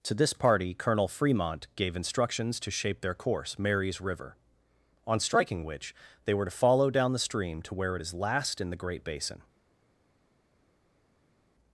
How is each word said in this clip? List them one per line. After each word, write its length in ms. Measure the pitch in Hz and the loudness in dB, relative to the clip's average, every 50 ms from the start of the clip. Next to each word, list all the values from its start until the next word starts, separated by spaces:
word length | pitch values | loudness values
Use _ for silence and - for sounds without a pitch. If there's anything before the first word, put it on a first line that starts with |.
| - | -2
To 120 | - 110 | -4 2
this 180 | 104 151 143 - | 2 2 2 2
party 400 | - - 123 110 95 90 90 90 | 2 4 6 6 6 2 -2 -4
Colonel 340 | - - 120 113 104 98 | -2 0 2 2 2 2
Fremont 600 | 92 - - 147 143 131 101 87 82 82 73 - - _ | 0 0 0 2 4 4 4 2 0 -2 -6 -10 -14 _
gave 200 | - 98 90 85 | -2 -2 -2 -2
instructions 640 | 90 87 - - - 120 117 - - 113 117 117 - | -4 -6 -2 0 0 0 0 0 -4 -4 -4 -4 -4
to 100 | - 104 | -6 -6
shape 300 | - - - 104 98 - | -6 -2 -2 -2 -2 -2
their 120 | - 92 90 | -4 -4 -4
course 460 | - - 131 107 76 67 - - - | -2 -2 -2 -2 0 -2 -8 -6 -2
Mary's 400 | 101 104 104 98 95 95 90 - | 0 2 2 2 0 -2 -4 -4
River; 380 | 92 95 90 71 67 - - _ _ _ _ _ _ _ _ _ _ _ _ _ _ | -4 -4 -4 -4 -8 -16 -16 _ _ _ _ _ _ _ _ _ _ _ _ _ _
on 140 | 113 113 107 | -2 0 0
striking 460 | - - - - 175 - 107 85 80 | 0 2 2 2 2 2 -4 -6 -4
which, 280 | 78 76 69 - - - - - - - _ _ | -6 -8 -8 -10 -14 -16 -18 -20 -20 -20 _ _
they 100 | - 104 | 0 2
were 120 | 101 101 | 2 0
to 60 | 90 | -2
follow 380 | - - - 123 127 131 139 139 | 0 4 6 6 8 6 4 4
down 220 | 127 135 127 127 | 4 2 2 2
the 80 | 127 120 | 0 0
stream 420 | - - - 110 95 87 80 80 82 | -2 -2 -2 -2 -2 -2 -4 -8 -8
to 100 | - 101 | -8 -4
where 240 | 92 95 92 92 | -2 -2 -2 -2
it 40 | 87 | -4
is 140 | 82 85 90 | -6 -8 -6
last 460 | 87 98 104 123 143 135 - - - | -4 -2 -2 -2 -2 -2 -4 -6 -4
in 100 | 98 90 | -6 -6
the 60 | 90 | -6
Great 280 | 82 - 90 87 - - | -6 -6 -6 -6 -6 -6
Basin. 380 | 82 78 69 - - - - - _ _ _ _ _ _ _ _ _ _ _ _ _ _ _ _ _ _ _ _ _ _ _ _ _ _ _ _ _ _ _ _ _ _ _ _ _ _ _ _ _ _ _ _ _ | -8 -6 -6 -6 -8 -8 -12 -18 _ _ _ _ _ _ _ _ _ _ _ _ _ _ _ _ _ _ _ _ _ _ _ _ _ _ _ _ _ _ _ _ _ _ _ _ _ _ _ _ _ _ _ _ _